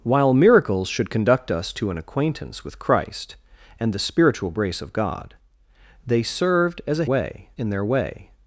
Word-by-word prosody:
While 135 +2 +4
miracles 105 - +5
should - - -3
conduct 125 +3 +2
us 85 +1 -3
to 105 +1 -4
an 85 - -6
acquaintance 140 - -5
with - - -14
Christ, - - -1 0.4
and 115 -1 -1
the 100 - -6
spiritual 140 - +2
grace 95 +1 -3
of - - -13
God, - - -5 0.7
they 120 -1 +2
served 175 +8 0
as 150 +1 -1
a 170 - 0
way 125 -8 -3
in 115 -4 -3
their 100 0 -3
way. 130 +3 -3
120 Hz, 170 wpm, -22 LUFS, 100-140 Hz, 0.7 s, miracles